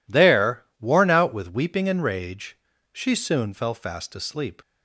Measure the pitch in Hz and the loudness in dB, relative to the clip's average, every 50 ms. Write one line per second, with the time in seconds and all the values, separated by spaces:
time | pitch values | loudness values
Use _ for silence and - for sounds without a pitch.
0 | _ - 101 143 180 180 135 104 - 127 127 - _ _ _ _ 110 113 147 180 | _ 0 4 6 6 8 6 6 4 0 -2 -4 _ _ _ _ -2 2 4 4
1 | 202 180 165 139 123 107 110 104 92 87 87 120 151 175 - 196 190 190 190 180 | 4 4 4 4 2 0 -2 -8 -8 -6 -4 -4 -4 -2 -2 -4 -2 -2 -2 -2
2 | 160 117 95 92 90 90 95 101 - - - _ _ _ _ _ _ _ _ - | -2 -2 -4 -4 -6 -8 -10 -12 -14 -18 -20 _ _ _ _ _ _ _ _ -8
3 | - 262 247 - - - 170 135 113 104 98 - 123 117 113 - - 95 85 90 | -4 -4 -4 -4 -2 -2 -2 -2 -2 -4 -6 -6 -6 -6 -6 -6 -10 -10 -10 -10
4 | - - - 98 - - - 151 147 104 82 - _ _ _ _ | -12 -14 -14 -12 -12 -10 -8 -8 -8 -8 -10 -14 _ _ _ _